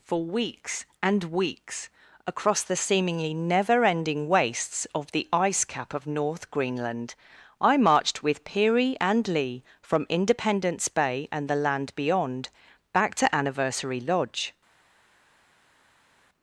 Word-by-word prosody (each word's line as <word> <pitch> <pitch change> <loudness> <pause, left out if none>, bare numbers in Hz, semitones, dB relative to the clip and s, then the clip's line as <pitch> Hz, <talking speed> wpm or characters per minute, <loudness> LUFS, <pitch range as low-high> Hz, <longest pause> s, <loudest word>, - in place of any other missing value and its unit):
For 170 -1 -2
weeks 215 +5 -4 0.2
and 195 0 +2
weeks, 180 +3 -4 0.4
across 210 -1 +1
the 185 - -2
seemingly 170 -5 +1
never 195 +9 +3
ending 160 -6 +1
wastes 165 -10 +1
of 150 -1 -5
the 155 - -2
ice 185 +2 +4
cap 130 -1 -10
of 145 0 -6
North 150 +2 -4
Greenland, 120 -3 -4 0.5
I 270 - +6
marched 160 - +4
with 150 0 0
Peary 225 +9 +2
and 210 +5 +2
Lee 130 -8 -2 0.2
from 160 -3 -1
Independence 195 0 +1
Bay 140 -2 -1
and 150 -2 -4
the 145 - 0
land 140 -1 -1
beyond 145 -4 -1 0.4
back - - +3
to - - +3
Anniversary 135 -2 -1
Lodge. 165 0 -2
160 Hz, 125 wpm, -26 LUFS, 140-190 Hz, 0.5 s, I